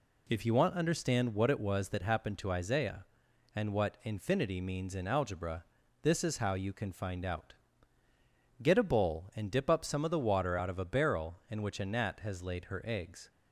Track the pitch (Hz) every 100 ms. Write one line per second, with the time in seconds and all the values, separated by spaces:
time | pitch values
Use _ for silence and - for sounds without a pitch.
0 | _ _ - 110 110 113 175 180 170 160
1 | - 123 123 104 117 139 101 98 95 101
2 | 92 113 110 98 101 90 90 139 110 98
3 | - _ _ _ _ 107 107 101 104 -
4 | 113 101 - 196 107 92 92 92 95 95
5 | 92 139 131 85 85 82 - _ _ _
6 | 147 165 175 - 101 95 98 - 101 -
7 | 92 90 90 80 - - _ _ _ _
8 | _ _ _ _ _ _ 120 202 190 123
9 | 90 80 92 - 104 120 135 160 - 147
10 | 156 165 113 95 90 87 92 90 90 127
11 | 151 92 80 87 _ 107 104 - 98 117
12 | 104 - 107 92 90 90 - 95 107 110
13 | 85 - - _ _